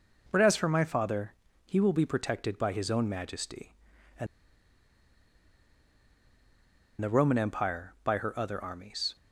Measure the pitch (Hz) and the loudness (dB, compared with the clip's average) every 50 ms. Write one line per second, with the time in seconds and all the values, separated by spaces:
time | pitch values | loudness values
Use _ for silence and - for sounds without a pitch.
0 | _ _ _ _ _ - - 185 220 214 190 - - 165 156 160 160 - - 120 | _ _ _ _ _ 0 4 6 6 6 6 4 0 2 2 2 2 2 0 0
1 | 110 104 107 104 104 107 _ _ _ _ _ _ _ - - 190 202 202 165 165 | 0 0 0 -2 -2 -6 _ _ _ _ _ _ _ -2 0 2 4 4 4 2
2 | 156 - - 127 - - 117 - - 113 101 - 113 104 92 104 98 107 110 117 | 0 0 0 -2 0 -2 -4 -2 -4 -6 -4 -2 -2 -2 -2 -2 -2 0 0 0
3 | 117 104 98 92 90 85 - - - - - - - - - _ - - - - | 0 0 -2 -4 -6 -8 -8 -10 -10 -10 -10 -14 -14 -18 -20 _ -20 -20 -20 -20
4 | - - _ - 120 - _ _ _ _ _ _ _ _ _ _ _ _ _ _ | -20 -20 _ -10 -10 -10 _ _ _ _ _ _ _ _ _ _ _ _ _ _
5 | _ _ _ _ _ _ _ _ _ _ _ _ _ _ _ _ _ _ _ _ | _ _ _ _ _ _ _ _ _ _ _ _ _ _ _ _ _ _ _ _
6 | _ _ _ _ _ _ _ _ _ _ _ _ _ _ _ _ _ _ _ - | _ _ _ _ _ _ _ _ _ _ _ _ _ _ _ _ _ _ _ -6
7 | 107 107 110 131 147 143 127 117 107 107 - - 104 95 87 82 90 - - _ | -2 2 4 4 6 6 4 4 2 0 0 -2 -2 -2 -2 -4 -8 -14 -20 _
8 | _ 110 107 101 107 107 - 123 113 101 104 - 92 90 87 87 95 104 - - | _ 0 0 0 -2 -4 -4 -4 -6 -4 -6 -8 -8 -10 -12 -12 -14 -14 -8 -6
9 | - - - _ _ _ | -6 -6 -6 _ _ _